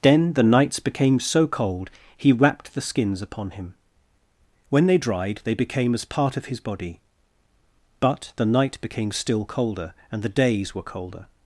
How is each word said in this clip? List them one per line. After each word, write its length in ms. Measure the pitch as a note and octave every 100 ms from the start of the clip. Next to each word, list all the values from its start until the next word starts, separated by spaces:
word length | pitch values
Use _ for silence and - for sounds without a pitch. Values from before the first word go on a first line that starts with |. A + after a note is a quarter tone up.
Then 320 | C3+ D#3 E3+
the 100 | C#3+
nights 360 | A2+ B2 C#3+ -
became 400 | C#3 - C3+ C3
so 280 | - D#3+ D#3
cold 420 | - G#2+ F#2 F#2+ - - _
he 140 | C#3
wrapped 420 | A#2 C#3+ - -
the 80 | -
skins 400 | - - G#2 F#2+
upon 300 | G2+ - G2
him. 220 | G2+ F2+ - _ _ _ _ _ _ _ _ _
When 180 | C#3 F#3
they 100 | F3+
dried, 440 | A#2+ F#2 F#2+ G#2+
they 100 | A2+
became 400 | A2+ A#2+ C3+ A#2+
as 120 | A#2
part 320 | - - C#3 -
of 80 |
his 140 | - B2+
body. 400 | - G2 F2 E2+ _ _ _ _ _ _ _ _ _ _
But 320 | B2+ C#3 -
the 100 | -
night 340 | A2 A#2+ C3+ -
became 300 | A2 - G#2+
still 340 | - - A2
colder, 480 | G#2 - A#2 F#2 E2 - _
and 120 | G#2+
the 60 | G#2+
days 440 | A#2+ B2+ G#2+ G2
were 80 | F#2+
colder. 460 | - F#2 F2+ E2+ F#2 _